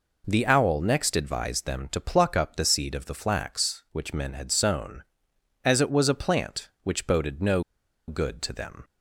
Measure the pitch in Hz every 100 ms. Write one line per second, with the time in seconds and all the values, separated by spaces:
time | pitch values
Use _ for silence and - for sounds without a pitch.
0 | _ _ - 107 123 139 107 76 92 135
1 | - 85 69 64 58 62 - 65 67 -
2 | - 175 175 87 76 - 80 - 69 69
3 | - 80 107 101 - - - - _ 78
4 | - 78 67 65 65 - 107 78 50 64
5 | - _ _ _ _ _ 127 127 143 143
6 | 139 135 - 165 - - - _ 98 -
7 | - 85 73 71 101 95 87 _ _ _
8 | - 80 71 57 - - - - - _